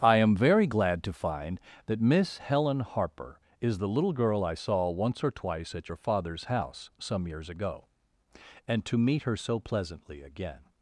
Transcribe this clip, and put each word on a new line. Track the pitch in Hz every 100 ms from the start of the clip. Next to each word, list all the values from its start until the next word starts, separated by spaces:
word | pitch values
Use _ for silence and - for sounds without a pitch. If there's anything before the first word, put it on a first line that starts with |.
I | 113 110
am | 110
very | 98 131 208
glad | 190 107 92 87
to | 98
find | - 87 76 76 90 - -
that | - 110
Miss | 117 165 190 -
Helen | - 139 151 139
Harper | 113 - 87 - 64 - _ _
is | 120 98
the | 98
little | 117 190
girl | 135 113 104 87
I |
saw | 82 - 98 87
once | 87 113 -
or | 147
twice | - 92 82 82
at | 87 -
your | 82
father's | - 101 85 82
house | - 123 65 - - _
some | - 101 87
years | 80 78
ago, | 85 98 - _ _ _ _ _ - - - -
and | 117 -
to | 117
meet | 120 151
her | - 104
so | - 117
pleasantly | - 110 85 78 - 73
again.' | 71 76 87 76 _ _